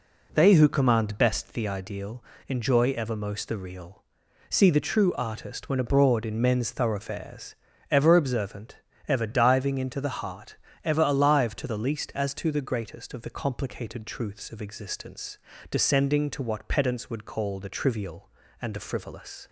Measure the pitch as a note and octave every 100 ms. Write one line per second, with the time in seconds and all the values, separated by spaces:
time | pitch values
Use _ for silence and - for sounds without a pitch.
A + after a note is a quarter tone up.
0 | _ _ _ - F#3 F3 D3+ - C3 A2+
1 | G#2+ G#2 A#2+ - - - G#2 G2 F#2+ G2
2 | G2 A#2+ - - - B2+ A2+ A#2+ B2+ B2+
3 | A2 G#2+ G#2 G#2 - G#2+ F#2 F#2 F2 -
4 | _ _ _ _ _ - F#3+ D3 - A3
5 | F#3+ - A#2+ G#2+ G#2+ - - C3+ A#2+ C#3
6 | C#3 A#2 A2 A2 B2 B2+ A#2 - A#2 G2+
7 | - G#2+ - - - - _ _ _ C#3+
8 | D3+ F3 C#3 A#2+ G2+ G2+ A#2 - _ _
9 | - B2+ A2 A#2+ A#2+ C3 C3+ C3+ C3 C#3
10 | C3 - F#2+ F#2 - - - - E3 D3
11 | D3 C#3 C#3+ D3 A#2+ - B2 G#2+ B2 D3+
12 | - - C#3 - E3 D3 C3 A#2+ A2 -
13 | - B2 - - C#3 B2+ C3+ - A2 -
14 | A2 - A2 G2+ - G#2 G#2 - G2 -
15 | F#2 - - - _ - - C#3 - C#3
16 | C#3 D3 D3 - A#2+ G#2+ - - C3 B2
17 | - A2 - - G2+ G2 G2 - C3+ A2
18 | F#2+ E2 _ _ _ _ A#2 G2+ - A2
19 | E2 D#2 - - -